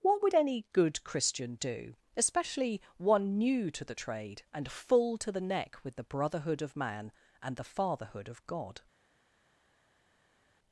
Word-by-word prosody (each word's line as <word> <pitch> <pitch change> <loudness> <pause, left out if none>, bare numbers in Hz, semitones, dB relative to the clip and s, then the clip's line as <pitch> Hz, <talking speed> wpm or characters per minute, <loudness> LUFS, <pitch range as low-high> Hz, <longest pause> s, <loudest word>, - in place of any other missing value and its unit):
What 405 +2 +5
would 395 -2 +5
any 270 -9 +4
good 160 -4 +4
Christian 125 -4 0
do, 120 -1 -5 0.2
especially 255 - +2 0.2
one 200 +1 +4
new 235 -4 +3
to 145 0 -8
the 125 - -8
trade 105 -2 -7
and 140 -4 -7
full 235 - +4
to 210 - -3
the 190 -2 -3
neck 185 0 -2
with 135 - -9
the 125 - -9
brotherhood 150 +4 -2
of 145 -3 -7
Man 110 -6 -5 0.3
and 130 0 -5
the - - -8
fatherhood 110 - -3
of 120 +1 -15
God?" - - -7
165 Hz, 150 wpm, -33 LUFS, -, 0.3 s, What